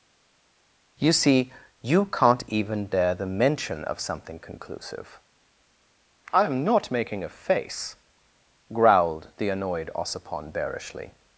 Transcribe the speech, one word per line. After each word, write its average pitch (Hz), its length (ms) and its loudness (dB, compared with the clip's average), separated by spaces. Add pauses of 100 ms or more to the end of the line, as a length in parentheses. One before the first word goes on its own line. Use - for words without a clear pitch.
(1000)
You 151 140 4
see, 131 400 4 (280)
you 170 260 2
can't 123 420 4
even 104 380 -2
dare 92 280 2
the 95 120 -4
mention 95 580 0
of - 160 -6
something 82 380 -8
conclusive." - 800 -14 (1120)
"I 190 120 4
am 139 200 -2
not 220 260 2
making 110 320 -2
a 80 60 -6
face," - 680 -4 (760)
growled 90 640 4
the 104 120 -2
annoyed 92 460 -4
Ossipon - 580 -8
bearishly. - 600 -8 (240)